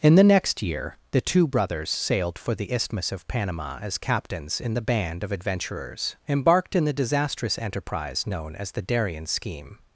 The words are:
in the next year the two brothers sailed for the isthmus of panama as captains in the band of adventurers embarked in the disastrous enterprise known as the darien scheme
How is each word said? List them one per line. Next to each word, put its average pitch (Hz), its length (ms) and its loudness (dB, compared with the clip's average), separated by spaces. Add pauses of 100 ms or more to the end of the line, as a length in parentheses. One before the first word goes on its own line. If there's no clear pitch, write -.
in 156 140 10
the 190 80 10
next 202 400 6
year 76 340 -4 (140)
the 131 100 4
two 180 240 4
brothers 90 460 -2
sailed 90 480 -2
for 117 160 -2
the 104 160 -6
isthmus 117 400 -4
of 95 160 -8
panama 85 560 -4
as 101 160 -6
captains 90 600 -4
in 113 140 -2
the 120 80 0
band 92 420 -2
of 101 80 -6
adventurers 90 840 -6 (120)
embarked 156 480 2
in 170 100 4
the 147 80 0
disastrous 135 680 -2
enterprise 85 680 -6
known 80 300 -6
as 101 160 -8
the - 100 -4
darien 92 460 -2
scheme 73 500 -8 (180)